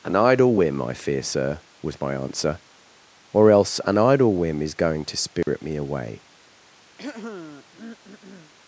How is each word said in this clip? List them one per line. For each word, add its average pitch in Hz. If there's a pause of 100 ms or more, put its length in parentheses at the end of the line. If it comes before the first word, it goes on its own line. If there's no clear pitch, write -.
"An 80
idle 127
whim, 76
I 62
fear, 67
sir," 69 (200)
was 73
my 69
answer; 69 (720)
"or 107
else 101
an 101
idle 123
whim 82
is 76
going 80
to -
spirit -
me 78
away. 67 (2500)